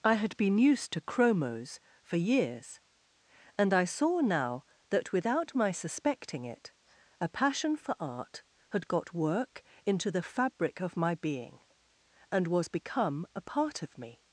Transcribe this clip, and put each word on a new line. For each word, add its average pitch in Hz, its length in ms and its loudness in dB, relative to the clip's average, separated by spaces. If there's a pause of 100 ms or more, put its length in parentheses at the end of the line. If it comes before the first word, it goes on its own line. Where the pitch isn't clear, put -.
I 220 120 6
had 214 220 -2
been 196 200 4
used 262 360 4
to 160 80 -4
chromos 151 760 2 (220)
for - 160 -4
years, 170 640 0 (760)
and 190 160 4
I 180 120 4
saw 330 340 0
now 143 460 0 (240)
that - 220 0
without 240 420 0
my 214 180 2
suspecting - 720 -6
it - 300 -12 (480)
a 175 60 -2
passion 285 480 0
for 285 240 -6
art 127 440 -10 (260)
had 190 180 -4
got - 260 -2
work 170 480 -2 (240)
into 196 240 0
the 180 140 -2
fabric - 560 -4
of 180 160 -6
my 170 200 0
being, 143 440 -8 (720)
and 185 160 2
was 170 220 0
become 170 680 -2
a 190 60 -8
part 294 420 -4
of - 140 -12
me. 117 240 -16 (120)